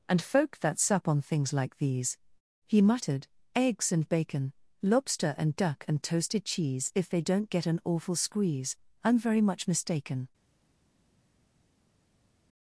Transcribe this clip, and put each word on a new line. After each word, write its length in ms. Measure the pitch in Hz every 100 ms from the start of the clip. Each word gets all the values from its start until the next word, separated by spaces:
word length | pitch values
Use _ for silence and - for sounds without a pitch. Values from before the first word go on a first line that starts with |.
| -
"And 120 | 180
folk 360 | - 269 302 -
that 200 | 160 -
sup 280 | - 190 -
on 140 | 147
things 320 | - 156 139
like 240 | 139 127 _
these" 400 | 139 127 123 - - - _ _
He 160 | _ 214
muttered, 460 | 202 240 - 135 - _ _
"eggs 360 | 240 254 214 -
and 160 | 165 151
bacon 460 | 165 156 143 135 - - _
Lobster 540 | 196 240 - - 180 -
and 180 | 156
duck 300 | 143 180 139 -
and 140 | 151
toasted 420 | - 165 - 214
cheese 480 | - - 147 131 -
If 120 | - 170
they 140 | 175
don't 300 | 156 190 208
get 160 | 180 165
an 120 | 165
awful 300 | - 170 -
squeeze, 600 | 170 - 208 196 139 131 - - _
I'm 160 | 220 240
very 220 | 226 220
much 260 | 208 180 -
mistaken! 600 | 170 - 160 - 131 131 _ _ _ _ _ _ _ _ _ _ _ _ _ _ _ _ _ _ _ _ _ _ _